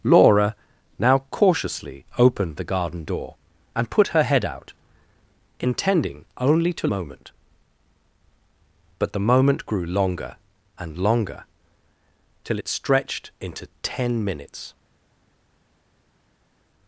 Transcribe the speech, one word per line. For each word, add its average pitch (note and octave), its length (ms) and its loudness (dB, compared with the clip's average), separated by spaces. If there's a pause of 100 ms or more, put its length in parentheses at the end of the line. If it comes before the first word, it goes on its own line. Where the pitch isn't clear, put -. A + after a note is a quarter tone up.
Laura A2 520 6 (420)
now C3 220 4 (100)
cautiously E2+ 760 -2 (100)
opened G2+ 380 2
the F#2 80 -6
garden F2 400 -4
door, D2+ 320 -6 (400)
and A#2+ 160 -2
put - 260 2
her D3+ 60 4
head B2 200 2
out, C#2+ 300 -10 (840)
intending A#2+ 680 -2 (140)
only E3 340 2
to - 160 -4
moment, F2 400 -6 (1700)
but G2 140 -2
the G2+ 160 0
moment C3+ 360 2
grew F#2 220 -2
longer F2+ 480 -2 (460)
and E2 180 -8
longer, G#2 460 -2 (1000)
till G#2 160 -4
it - 140 -8
stretched - 600 -4 (100)
into - 260 -10 (140)
ten A#2+ 420 -2
minutes. D2+ 500 -8 (2250)